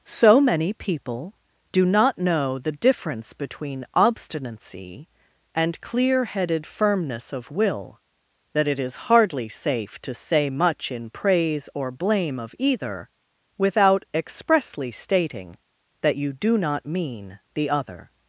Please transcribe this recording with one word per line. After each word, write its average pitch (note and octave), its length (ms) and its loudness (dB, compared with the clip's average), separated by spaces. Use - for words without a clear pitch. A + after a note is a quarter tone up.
So A#3 380 8
many F#3 320 2
people D3 640 -6
do F#3 140 4
not G#3 320 4
know D#3 400 0
the C3+ 140 -4
difference D3+ 640 -2
between C#3 600 -8
obstinacy B2+ 1120 -2
and E3 260 0
clear B3+ 460 0
headed E3 400 -2
firmness F3+ 640 -2
of B2+ 200 -8
will, D3+ 480 -4
that D3+ 140 2
it C#3 120 0
is B2+ 280 -6
hardly F#3 400 4
safe A#2 520 -6
to - 140 -8
say D3 360 0
much D3 420 -2
in A#2 200 -8
praise E3 640 0
or C3 160 -4
blame E3+ 480 -2
of A2+ 180 -10
either B2+ 520 -4
without G3 460 4
expressly - 760 -2
stating A#2 680 -4
that D3+ 160 2
you C#3+ 160 -2
do G#3+ 240 2
not D3+ 300 0
mean B2 540 -6
the D3+ 140 -2
other. A#2+ 420 -4